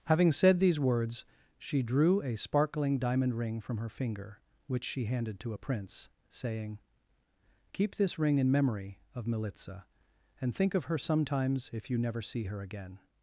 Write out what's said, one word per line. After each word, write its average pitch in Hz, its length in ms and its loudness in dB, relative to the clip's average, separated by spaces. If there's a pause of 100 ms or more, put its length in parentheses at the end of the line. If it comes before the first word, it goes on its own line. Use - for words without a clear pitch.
Having 165 260 6
said 185 280 6
these 175 200 4
words, 117 460 0 (320)
she 139 260 -2
drew 156 380 4
a 131 140 -4
sparkling 147 640 0
diamond 127 380 0
ring 113 260 -2
from - 160 -4
her 113 120 -6
finger, 101 500 -6 (280)
which 127 160 -2
she - 220 -4
handed 113 340 -2
to 117 140 -6
a 104 60 -6
Prince, - 520 -6 (200)
saying: 110 500 -6 (960)
'Keep 202 240 -2
this 202 200 0
ring 151 220 4
in 131 120 4
memory 110 480 0 (160)
of 117 120 -6
Militza, 107 580 -4 (560)
and 123 140 0
think 190 200 2
of 165 100 0
her 160 120 -2
sometimes 135 760 0
if 113 180 -8
you 123 60 2
never 117 240 -2
see 113 240 -6
her 98 160 -6
again. 95 380 -10 (240)